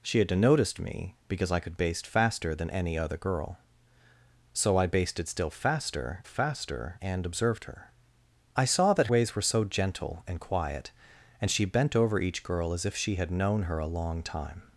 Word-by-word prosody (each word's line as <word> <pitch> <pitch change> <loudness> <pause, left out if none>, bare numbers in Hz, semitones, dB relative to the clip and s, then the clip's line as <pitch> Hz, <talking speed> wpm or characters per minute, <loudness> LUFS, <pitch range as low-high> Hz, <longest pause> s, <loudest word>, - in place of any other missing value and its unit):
She 120 - +2
had 100 -3 +3
noticed 130 +9 +5
me 95 +5 -8
because 95 -1 -2
I 90 - +3
could 85 0 -11
baste 85 -1 -1
faster 110 -8 +2
than 85 +2 -5
any 85 -3 -2
other 80 -1 -3
girl. 95 -1 -4 0.9
So 100 -3 +4
I 95 0 +4
basted 90 -1 0
still - - -2
faster - - -2
faster 90 +6 -4
and 90 -1 -4
observed 110 +6 0
her. - - -16 0.6
I 130 - +4
saw 185 +10 +6
that 115 - +4
ways 120 -2 +3
were 105 - -1
so 110 +2 +4
gentle 95 -4 -3
and 90 -2 -6
quiet - - -4 0.5
and - - 0
she 105 - +3
bent 120 +8 +1
over 115 -4 +4
each 90 -1 -2
girl 85 -1 -2
as 85 - -3
if 100 0 -3
she 105 -2 0
had 90 -2 -3
known 100 +3 +1
her 85 -2 -3
a 75 0 -3
long 85 0 -4
time. - - -8
95 Hz, 185 wpm, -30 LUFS, 85-110 Hz, 0.9 s, saw